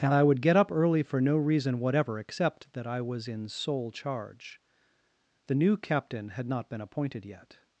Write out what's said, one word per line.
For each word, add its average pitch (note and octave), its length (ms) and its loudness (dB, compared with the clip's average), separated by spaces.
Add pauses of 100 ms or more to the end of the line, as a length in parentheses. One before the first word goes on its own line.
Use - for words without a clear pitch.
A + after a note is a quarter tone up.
And C#3 140 2
I C#3+ 80 6
would C#3+ 180 6
get E3 160 6
up G3+ 140 4
early D#3+ 320 2
for C3+ 180 -2
no C#3 160 4
reason C#3+ 420 2
whatever B2+ 380 0
except - 560 -4
that A#2+ 140 -8
I B2 140 -4
was A#2+ 260 -6
in A2 200 -8
sole B2 440 -6
charge. A2 680 -10 (880)
The - 100 -2
new F#3 220 4
captain B2+ 520 -4
had A#2+ 180 -8
not A#2+ 220 -4
been A2+ 120 -8
appointed A#2+ 420 -6
yet. F#2+ 340 -18 (220)